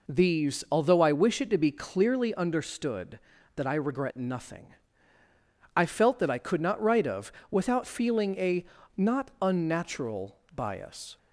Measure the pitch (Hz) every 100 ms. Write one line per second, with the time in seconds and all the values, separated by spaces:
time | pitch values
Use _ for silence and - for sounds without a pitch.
0 | - 143 185 165 147 - - 175 151 175
1 | 156 147 226 - 277 180 151 - - 185
2 | 220 254 233 196 175 160 - - 147 101
3 | 87 107 _ - _ - 135 151 143 131
4 | 135 127 123 127 - 90 - - _ _
5 | _ _ _ _ _ _ - - 170 -
6 | 226 - 160 123 - 170 170 214 214 233
7 | 147 95 101 - - 190 185 247 247 -
8 | 240 220 202 190 185 180 175 - - -
9 | 196 262 269 _ 190 180 160 165 170 -
10 | 123 104 98 - _ 135 110 92 - -
11 | - - _